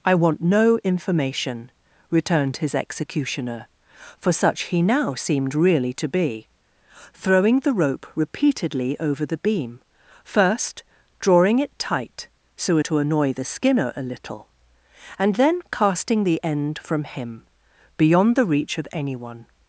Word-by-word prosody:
"I 185 -1 +5
want 165 -3 +2
no 220 +6 +4
information," 140 -9 -2 0.4
returned 160 -5 +1
his 150 -3 -4
executioner 130 -6 -5 0.5
(for 180 - 0
such 165 - +1
he 175 -1 -1
now 235 - +2
seemed 135 0 -2
really 150 -6 +3
to 155 - -4
be), 145 -9 -2 0.7
throwing 190 +7 +3
the 285 0 0
rope 150 - -1
repeatedly 155 - -1
over 150 -1 -2
the 165 - -4
beam, 155 - -3 0.4
first 205 +2 +1 0.4
drawing 190 +5 +5
it 285 - -4
tight - - -5 0.3
so 170 -4 +1
to 155 0 -1
annoy 145 -2 +1
the 130 0 -7
Skinner 260 - +1
a 135 - -6
little, 120 -4 -11 0.7
and 200 +2 +2
then 305 - +3
casting 210 +2 +1
the 170 -4 +1
end 150 -1 -3
from 155 -2 -3
him, 120 -5 -11 0.5
beyond 180 +9 +5
the 260 -3 +4
reach 150 0 -1
of 155 - -5
anyone. 120 -7 -8
160 Hz, 135 wpm, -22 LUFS, 135-190 Hz, 0.7 s, I